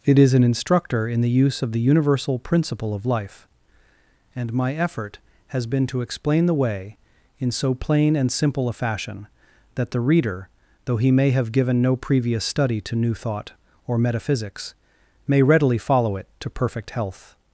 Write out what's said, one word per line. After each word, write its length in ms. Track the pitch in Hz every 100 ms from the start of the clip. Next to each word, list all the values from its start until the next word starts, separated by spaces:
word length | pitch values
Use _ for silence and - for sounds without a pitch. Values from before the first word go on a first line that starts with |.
It 140 | - 139
is 160 | 135
an 100 | 131
instructor 640 | 123 120 - 180 - 117 110
in 140 | 117
the 80 | 120
use 320 | 127 135 -
of 120 | 123
the 60 | 113
universal 600 | 120 160 143 135 - 127
Principle 560 | - 170 156 113 110
of 100 | 104
Life, 420 | 117 117 98 - _ _ _ _ _ _ _ _ _
and 160 | 127 117
my 220 | 123 127
effort 460 | 151 170 - 104 - _ _ _
has 180 | 127 117
been 200 | 135 131
to 120 | 127
explain 460 | 120 - 147 156 175
the 80 |
way 420 | 156 123 101 98 - _ _ _ _
in 120 | 127
so 240 | - 135
plain 420 | 127 - 151 151 151
and 160 | 151
simple 380 | - 147 135 123
a 20 |
fashion 540 | - 120 107 - 98 104 _ _ _ _
that 160 | - 120
the 100 | 123
reader, 480 | 120 170 120 92 92 _ _ _ -
though 100 | 117
he 140 | 131
may 220 | 131 139
have 200 | 131 113
given 300 | 123 127 123
no 140 | 127 131
previous 500 | - 135 120 113 -
study 340 | - 135 110
to 160 | - 117
New 160 | 117
Thought 400 | 110 117 104 - _ _ _ -
or 120 | 117
metaphysics, 760 | 120 113 - 131 104 - - _ _ _ _ _ -
may 140 | 139
readily 360 | 135 156 139 117
follow 380 | - 131 113 95
it 120 | - _
to 80 | -
perfect 440 | - 123 113 -
health. 420 | - 101 - - _ _